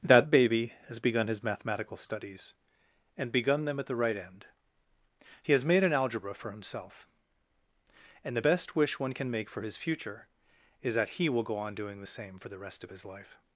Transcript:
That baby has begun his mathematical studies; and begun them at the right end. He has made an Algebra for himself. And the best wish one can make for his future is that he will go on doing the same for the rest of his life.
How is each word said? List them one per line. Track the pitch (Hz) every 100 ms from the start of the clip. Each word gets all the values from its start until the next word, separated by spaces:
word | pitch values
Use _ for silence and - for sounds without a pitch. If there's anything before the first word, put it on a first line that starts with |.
That | - 123 151
baby | 147 120 113 117 - -
has | 113
begun | 120 113 110
his | 107
mathematical | 110 101 113 104 107
studies; | - - 107 101 95 - - _ _ _ _ _
and | - 123
begun | 123 120 147
them | 151 139
at |
the | -
right | 120 117 101
end. | 90 95 - _ _ _ _ _ _ _ - -
He | -
has | 139
made | 139 185
an | 190
Algebra | 143 131 113 101
for | 98 110
himself. | 107 101 113 90 - - _ _ _ _ _ _ _ _ - - -
And | 147
the | 120
best | 143 175 - 160
wish | 147 -
one | 135
can | 127 131
make | 113 110
for | -
his | 107 -
future | - 156 107 104 - _ _ _ _ _
is | 127
that | 113 104 -
he | 165
will | 120
go | 113 104
on | 107
doing | 104 104 101
the |
same | 101 - 101 95
for | 101
the | 95
rest | 98 -
of | -
his | 92 98
life. | 98 98 - _